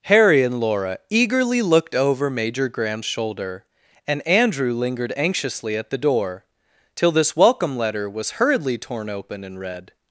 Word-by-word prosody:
Harry 200 -9 +7
and 125 -1 -2
Laura 100 -5 -2
eagerly 245 +2 +2
looked 165 -5 +3
over 140 +1 +1
Major 125 +1 -2
Graham's 110 -2 -5
shoulder, 100 -5 -5 0.4
and 145 0 -2
Andrew 180 - +3
lingered 120 0 -4
anxiously 135 - -2
at 110 - -8
the 135 - -2
door, 120 -10 -1 0.5
till 170 0 +3
this 160 -1 +2
welcome 175 - +4
letter 105 -3 -3
was 110 +2 -5
hurriedly 195 - +1
torn 110 -2 -8
open 100 0 -9
and 95 -1 -13
read. 90 -1 -10
125 Hz, 155 wpm, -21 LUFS, 110-160 Hz, 0.5 s, Harry